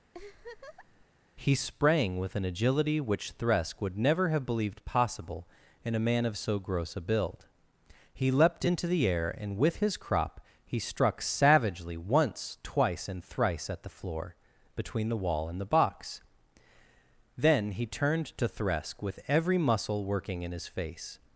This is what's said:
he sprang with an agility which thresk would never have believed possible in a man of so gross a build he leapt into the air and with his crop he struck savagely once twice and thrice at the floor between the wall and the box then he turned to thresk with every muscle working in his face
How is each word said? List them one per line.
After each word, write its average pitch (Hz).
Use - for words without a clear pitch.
he 139
sprang 131
with 92
an 98
agility 135
which 107
thresk 107
would 95
never 160
have 147
believed 113
possible 87
in 113
a 113
man 120
of 107
so 104
gross 90
a 92
build 92
he 131
leapt 156
into 175
the 165
air 85
and 101
with 147
his 208
crop 80
he 117
struck -
savagely 95
once 107
twice 101
and 92
thrice 92
at -
the 95
floor 85
between 110
the 117
wall 82
and 87
the 98
box -
then 120
he 110
turned 147
to 120
thresk 90
with 101
every 165
muscle 107
working 95
in 87
his 87
face -